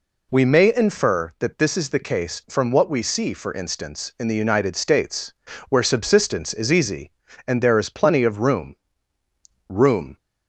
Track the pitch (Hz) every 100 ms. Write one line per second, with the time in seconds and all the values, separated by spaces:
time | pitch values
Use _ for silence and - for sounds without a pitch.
0 | _ _ _ 131 127 151 202 240 214 -
1 | 123 90 82 _ 120 - 156 196 147 147
2 | - 104 87 - _ - 123 135 - 135
3 | 110 - 202 92 101 92 87 - 78 78
4 | - _ 113 107 110 107 98 87 - 143
5 | - - - _ - - - 127 117 123
6 | - 208 208 92 - - 113 175 117 76
7 | 71 _ _ - - 123 120 110 101 -
8 | 202 151 117 104 123 110 69 - _ _
9 | _ _ _ _ _ _ _ 95 139 107
10 | 67 62 _ _